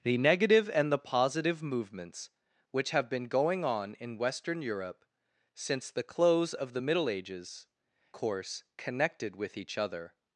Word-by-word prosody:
The 120 0 +3
negative 210 - +7
and 150 -7 +2
the 145 - +5
positive 145 +5 +1
movements 110 - -6 0.4
which 135 +3 -1
have 140 -6 +2
been 125 -1 -3
going 160 +9 +2
on 105 -6 -2
in 120 -1 -11
Western 135 +8 -2
Europe 100 - -6 0.5
since 135 -3 -4
the 125 - -3
close 170 +1 +3
of 135 -3 -6
the 125 - -3
Middle 160 +6 +1
Ages, 95 -2 -8 0.4
course 95 -1 -5
connected 135 - -2
with 105 +2 -7
each 100 - -8
other. 90 -5 -5
130 Hz, 150 wpm, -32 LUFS, 105-160 Hz, 0.5 s, negative